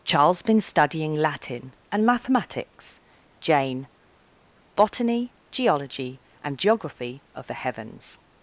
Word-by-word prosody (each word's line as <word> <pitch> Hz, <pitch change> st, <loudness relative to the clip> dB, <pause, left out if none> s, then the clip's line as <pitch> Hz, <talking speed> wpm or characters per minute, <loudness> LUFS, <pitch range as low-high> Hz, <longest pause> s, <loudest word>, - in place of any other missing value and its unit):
Charles 175 Hz, +5 st, +5 dB
been 220 Hz, -1 st, +4 dB
studying 155 Hz, -3 st, +2 dB
Latin 135 Hz, -4 st, -2 dB, 0.2 s
and 210 Hz, +2 st, +2 dB
mathematics; 245 Hz, +1 st, 0 dB, 0.4 s
Jane, 135 Hz, -3 st, +1 dB, 0.9 s
botany, 235 Hz, +3 st, +2 dB, 0.2 s
geology, 135 Hz, -, -1 dB, 0.2 s
and 140 Hz, -2 st, -5 dB
geography 145 Hz, -, 0 dB
of -, -, -13 dB
the -, -, -7 dB
heavens. -, -, -7 dB
155 Hz, 100 wpm, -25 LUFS, 135-220 Hz, 0.9 s, Charles